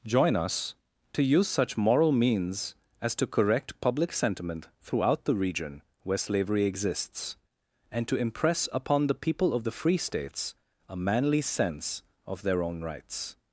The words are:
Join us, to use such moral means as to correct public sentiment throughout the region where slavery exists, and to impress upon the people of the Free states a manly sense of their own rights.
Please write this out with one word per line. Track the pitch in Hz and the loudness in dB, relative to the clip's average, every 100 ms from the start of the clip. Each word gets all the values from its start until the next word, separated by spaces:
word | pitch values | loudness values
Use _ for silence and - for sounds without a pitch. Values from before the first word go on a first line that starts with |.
Join | 110 123 165 | 2 4 4
us, | 98 87 - - - _ _ _ | 2 0 -4 -8 -14 _ _ _
to | - | -2
use | 135 151 196 | 4 4 4
such | - 127 - | 0 0 2
moral | 104 127 160 | 4 6 4
means | 131 123 107 90 98 - - _ _ | 4 4 2 0 -4 -8 -12 _ _
as | 117 | -4
to | - 123 | -2 0
correct | - 104 120 - - | 2 2 2 -2 -2
public | 123 127 170 | -2 0 -2
sentiment | - 117 95 87 82 - _ | 0 -2 -2 -6 -6 -10 _
throughout | - 117 95 151 | -4 0 2 0
the | - | 0
region | 107 95 87 76 73 _ _ | 0 0 -2 -8 -10 _ _
where | 95 95 | -2 -2
slavery | - 101 95 104 | 0 0 2 2
exists, | 101 95 98 85 - - - - _ _ _ _ _ | 2 0 -2 -2 -6 -10 -12 -12 _ _ _ _ _
and | 117 113 | -4 -2
to | |
impress | 131 120 - 160 170 - | 0 0 2 0 2 -2
upon | 131 - 143 | -4 0 2
the | 143 | 2
people | 139 - 160 180 | 0 -2 0 0
of | 120 | 2
the | 113 | -2
Free | - 160 180 | -2 0 0
states | - 80 71 - - - _ _ - | -2 -4 -6 -8 -10 -12 _ _ -12
a | |
manly | 92 92 113 143 151 | -4 0 2 2 0
sense | 139 - 95 76 - - _ _ | -2 0 -2 -2 -8 -10 _ _
of | - 95 | -12 -4
their | 98 92 | 0 0
own | 85 85 | 0 -4
rights. | 80 73 _ - - - _ | -6 -8 _ -12 -12 -14 _